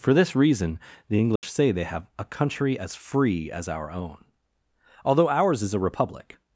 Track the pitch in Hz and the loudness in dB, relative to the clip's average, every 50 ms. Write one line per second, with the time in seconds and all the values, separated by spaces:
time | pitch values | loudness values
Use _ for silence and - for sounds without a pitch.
0 | - 127 135 165 185 170 - 131 139 156 139 98 92 82 80 82 - - - - | 4 4 4 4 4 2 2 2 4 4 4 2 0 -4 -4 -6 -12 -20 -20 -20
1 | _ _ 107 104 110 117 110 - - - - - 147 131 98 87 85 - - 82 | _ _ 0 2 2 2 0 -2 -4 -6 0 2 2 2 2 0 -4 -6 -6 -10
2 | - _ _ - - _ - - 147 143 - - 139 135 131 - 95 85 - - | -10 _ _ -14 -12 _ -4 -2 -2 -2 -2 -2 -2 -2 -2 -4 -6 -10 -12 -14
3 | - - - 139 139 120 92 82 80 - - 85 85 85 80 80 78 76 85 90 | -14 -4 0 2 2 2 2 -2 -4 -6 -8 -8 -8 -6 -6 -8 -8 -8 -8 -8
4 | 87 82 73 - - _ _ _ _ _ _ _ _ _ _ _ _ _ - - | -8 -10 -12 -16 -20 _ _ _ _ _ _ _ _ _ _ _ _ _ -20 -6
5 | - 135 139 151 170 151 139 147 190 196 156 107 104 95 101 101 92 90 - - | 0 2 4 4 4 4 4 2 2 2 2 0 0 -2 0 0 0 0 2 0
6 | 92 87 - - - _ - _ _ _ _ | -2 -2 -2 -16 -18 _ -20 _ _ _ _